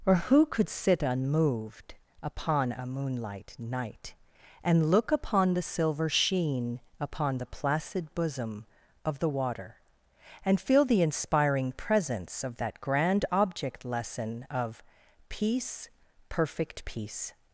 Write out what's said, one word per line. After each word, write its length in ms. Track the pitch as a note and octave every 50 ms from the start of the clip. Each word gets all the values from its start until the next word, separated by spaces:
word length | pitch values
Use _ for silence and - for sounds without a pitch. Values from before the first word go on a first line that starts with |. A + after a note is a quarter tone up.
| -
Or 100 | F#3+ F#3+
who 300 | E3+ - - C4 D4 D#4+
could 240 | D4+ - - G3 -
sit 340 | - - - F#3+ F#3 - D3+
unmoved, 920 | C3 B2+ C3 C3 C3+ D3 D#3+ D#3+ D3 B2 A2+ A2 A2 - - - - - - _ _ _ - -
upon 480 | D3+ _ - - - D#3 C#3+ C3 B2
a 140 | A2+ A2+ B2+
moonlight 680 | B2 C3 C3+ C#3 C3+ B2+ A#2+ A#2 G#2 G2+ F#2+ F#2+ - - -
night, 560 | A#2 A2+ B2 B2+ B2 A2 - - - - - _ - _ _ _ - - - - -
and 260 | F3 E3+ E3 D#3+ D#3
look 220 | E3+ G#3+ - -
upon 420 | D4+ - - - - G3 F#3 F#3 F3+
the 80 | F3+
silver 480 | F3 - - - D#3+ D#3+ D3+ D3 D#3+ D#3
sheen 720 | - - - - F#3+ F#3 E3+ D3+ C3+ B2+ A#2+ A#2+ A#2+ A#2+ - _ _ -
upon 380 | D3 - - - D3+ C#3 C3+
the 80 | B2 B2
placid 680 | _ - - - C#3+ D3 D#3+ - - - F#3+ E3 D3+ _
bosom 500 | F3 E3+ D#3+ C3 C#3 A#2+ A2 G#2+ G#2 A2+ _ _ _ _ _ _ _ _
of 140 | D#3 D3 C3+
the 100 | F3 D#3+
water, 460 | C#3 C3+ C3 B2+ A#2+ - F#2+ G2+ - _ _ _ _ _ _ _ _ _ - - - - -
and 140 | F#3+ G3 F#3+
feel 260 | - - C4 C#4 D4
the 160 | B3+ B3 G3
inspiring 720 | E3+ D#3 - - - - - D3+ D3 C#3+ C#3 C3+ C3 B2+
presence 720 | - - - - G#3+ G#3+ E3+ C#3 B2 F#2+ F2 - - - -
of 140 | B2+ A#2+
that 240 | - B2 A2 - -
grand 440 | - C#3 C3+ C#3 D#3 F3+ G3 G3+ G3 -
object 540 | F3 F#3+ G#3 F#3+ F3 - - C3 - - -
lesson 600 | B2 A#2+ A#2+ A#2 - - - A2+ A2 A2+ A#2 C3 -
of 340 | C#3+ C3 A#2+ A2+ A2+ - - - _ _ _ _ _ _ - _
"Peace! 600 | - - G#3+ G#3+ A#3 B3+ - - - - - - _ _ _ _ _ - - _
Perfect 560 | - - D#3+ C#3+ - - E3 - - - -
Peace!"? 480 | - - A#2+ G#2+ G#2 - - - - - _ _ _